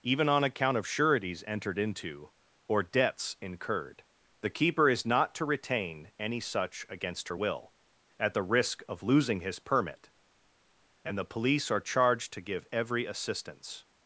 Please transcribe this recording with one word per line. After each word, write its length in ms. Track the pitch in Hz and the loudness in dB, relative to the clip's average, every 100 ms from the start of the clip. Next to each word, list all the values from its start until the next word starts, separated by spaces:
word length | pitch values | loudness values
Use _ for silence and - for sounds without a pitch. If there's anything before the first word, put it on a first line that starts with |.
Even 240 | 120 135 151 | 0 2 4
on 160 | 143 | 4
account 340 | 139 - 131 123 | 2 2 2 2
of 100 | - | 0
sureties 560 | - 156 131 92 85 | 2 4 4 0 -6
entered 320 | - 107 104 92 | -6 -4 -2 0
into 540 | 107 98 85 71 73 _ _ _ - | -2 -2 -8 -10 -16 _ _ _ 0
or 140 | 104 | 0
debts 560 | 90 127 110 - - - | 2 2 2 0 -10 -8
incurred, 640 | 95 90 - 101 67 - _ _ _ _ | -10 -8 -4 -4 -6 -16 _ _ _ _
the 80 | 107 | -6
keeper 400 | - 160 165 147 | 0 0 4 4
is 160 | 120 | 4
not 300 | 117 123 147 | 2 2 2
to 100 | - | -2
retain 680 | 151 143 - 123 90 78 80 - | -2 -2 -2 -2 -2 -8 -14 -8
any 220 | 107 120 | -6 -4
such 460 | - 107 92 - - | -4 -2 -2 -6 -12
against 400 | 95 90 87 - | -6 -6 -6 -6
her 80 | |
will, 400 | 87 104 69 - _ _ _ _ - | -2 -2 -2 -10 _ _ _ _ -2
at 160 | 107 | 0
the 80 | 104 | 0
risk 400 | 92 120 120 - - | 2 2 2 -4 -10
of 160 | 92 | -6
losing 380 | 101 143 127 98 | 4 4 4 -2
his 180 | 95 - | -2 -8
permit, 520 | - 135 90 65 - _ _ _ _ _ _ _ _ _ | 0 0 0 -8 -20 _ _ _ _ _ _ _ _ _
and 140 | 104 101 | -6 -4
the 80 | |
police 460 | 92 117 123 147 - | -4 0 2 2 2
are 100 | 104 | -2
charged 520 | - 131 123 120 - | 0 4 4 4 -2
to 60 | - | -10
give 260 | 92 113 - | -6 -6 -2
every 360 | 117 117 120 107 | -4 0 -2 -2
assistance. 800 | 98 - 104 - - - - - _ | -6 -4 -4 -6 -16 -16 -16 -18 _